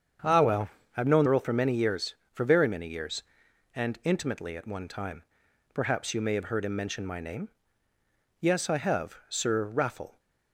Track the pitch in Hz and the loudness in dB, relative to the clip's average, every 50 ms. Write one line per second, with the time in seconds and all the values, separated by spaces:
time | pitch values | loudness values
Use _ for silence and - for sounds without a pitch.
0 | _ _ _ _ - 156 160 170 151 117 104 104 107 101 - _ _ _ _ - | _ _ _ _ 0 4 6 6 6 6 4 2 0 -4 -8 _ _ _ _ -2
1 | 123 135 151 156 151 131 135 127 - - 117 120 127 135 123 117 113 110 98 85 | 2 6 6 6 6 6 4 4 2 2 0 2 2 2 2 2 2 0 0 -2
2 | - - - _ _ _ _ - 123 120 156 175 160 117 98 85 85 82 82 82 | -6 -10 -10 _ _ _ _ -4 4 4 6 6 6 2 0 -4 -6 -8 -8 -8
3 | 78 - - - _ _ _ _ _ _ _ _ _ _ _ 127 117 117 117 - | -8 -8 -8 -10 _ _ _ _ _ _ _ _ _ _ _ -4 -4 -4 -4 -2
4 | _ 160 185 170 - 139 110 - 90 87 82 85 - 110 101 95 92 85 - 104 | _ 0 0 0 0 -4 -6 -4 -6 -8 -8 -8 -8 -8 -8 -8 -8 -8 -8 -6
5 | 101 95 85 78 - _ _ _ _ _ _ _ _ _ _ - 123 131 123 - | -6 -6 -8 -10 -16 _ _ _ _ _ _ _ _ _ _ -4 0 0 -2 -2
6 | - - - 113 107 110 104 101 - - 113 107 101 101 101 98 98 101 - - | -2 -4 -4 -2 -2 0 -2 -2 -4 -4 -4 -4 -2 -2 -4 -4 -4 -6 -6 -8
7 | 98 92 90 87 82 82 87 117 196 - _ _ _ _ _ _ _ _ _ _ | -8 -8 -8 -8 -8 -8 -8 -8 -10 -12 _ _ _ _ _ _ _ _ _ _
8 | _ _ _ _ _ _ _ _ - 170 180 175 - - 165 143 - 196 151 92 | _ _ _ _ _ _ _ _ 0 0 0 0 0 -2 -2 -2 0 0 0 0
9 | 80 - - - _ _ - - - 120 110 110 107 104 110 135 143 120 - - | -2 -6 -12 -20 _ _ -8 -4 0 0 0 0 -2 -2 -2 -2 -2 -2 -4 -10
10 | 82 - _ _ _ _ _ _ _ _ | -16 -16 _ _ _ _ _ _ _ _